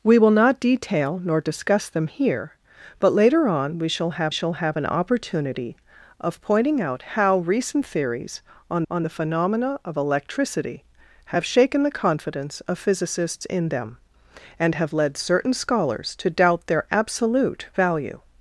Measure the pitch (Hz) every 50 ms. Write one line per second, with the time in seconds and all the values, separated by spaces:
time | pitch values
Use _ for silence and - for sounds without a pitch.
0 | _ 214 233 233 214 214 214 214 220 262 269 _ - 240 262 254 - - 190 151
1 | 139 135 170 185 180 180 160 160 151 160 151 - - - 202 208 - - _ 165
2 | 160 156 - - 277 233 139 107 98 151 _ _ _ _ _ - - - - _
3 | - 185 - 202 208 240 294 330 320 226 170 139 135 143 165 165 165 165 - -
4 | 170 170 156 - 165 156 - - 180 165 170 - 165 156 151 156 143 - - 165
5 | 180 - 247 233 - - - 160 147 135 127 - 120 117 - _ _ _ - -
6 | - - - _ - 170 170 - _ - 208 214 240 294 302 269 185 139 127 127
7 | - - - 220 202 196 190 185 170 170 196 247 254 - - 294 269 - - 165
8 | 143 123 120 123 - - - - _ _ - - _ _ - 170 165 _ 170 175
9 | 165 160 - - 160 156 165 165 175 190 214 226 247 262 277 - _ 185 156 151
10 | 143 143 143 143 - - - - 277 - - 170 135 127 120 143 _ _ _ _
11 | - _ - - - - - 170 170 - - 247 254 269 - 285 285 294 285 -
12 | - 185 156 156 - 156 - 147 139 147 - - - - 180 - - 208 196 -
13 | 185 165 - - 175 160 - - - - - 185 170 160 151 123 117 107 - -
14 | _ _ _ _ _ _ _ - - - - _ 165 165 151 151 170 147 156 156
15 | 151 143 143 - - - 175 180 - 254 247 - - - 262 220 170 135 107 -
16 | - - - - - 180 160 - 180 175 175 170 _ - 170 151 - _ - 208
17 | 220 - - - 240 226 233 269 254 180 - - - - _ - 185 180 165 156
18 | 135 101 - - _ _ _ _